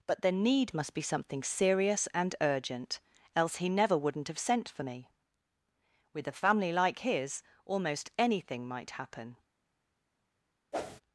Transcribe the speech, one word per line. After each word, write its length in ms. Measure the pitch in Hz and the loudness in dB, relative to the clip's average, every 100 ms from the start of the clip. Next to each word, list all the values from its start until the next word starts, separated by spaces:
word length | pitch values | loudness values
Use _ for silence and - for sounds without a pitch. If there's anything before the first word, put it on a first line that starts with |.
| - | -2
But 140 | 170 | 0
the 100 | 190 | 2
need 420 | 185 220 269 247 | 4 4 4 2
must 200 | 160 143 | -2 -4
be 80 | - | -6
something 420 | - 156 - 139 | -2 -4 -2 -6
serious 640 | - - 190 190 196 202 - | -4 2 4 4 2 0 -2
and 220 | 175 180 - | -2 -2 0
urgent, 580 | 147 135 - 123 127 - _ _ _ | 0 0 -2 -8 -8 -10 _ _ _
else 220 | 165 165 - | 0 0 0
he 120 | 180 | 0
never 280 | 190 214 165 | 2 4 4
wouldn't 300 | 147 151 147 | 2 -2 -6
have 120 | 160 | -6
sent 280 | - 233 226 | 0 0 0
for 160 | - | -8
me. 280 | 135 123 123 _ _ _ _ _ _ _ _ _ _ | -8 -8 -16 _ _ _ _ _ _ _ _ _ _
With 140 | 156 143 | -6 -6
a 40 | |
family 420 | - 190 214 180 | 2 4 4 4
like 260 | 175 185 - | 4 2 2
his 440 | 247 175 139 - _ _ | -2 -2 -2 -8 _ _
almost 460 | - 196 170 147 - - | -4 -2 -2 -4 -6 0
anything 500 | 240 202 - 123 123 | 2 2 -2 -8 -6
might 240 | 123 - | -10 -10
happen. 460 | - 131 - 117 120 _ _ _ _ _ _ _ _ _ _ _ _ _ - - - _ | -12 -12 -12 -14 -16 _ _ _ _ _ _ _ _ _ _ _ _ _ -8 -8 -14 _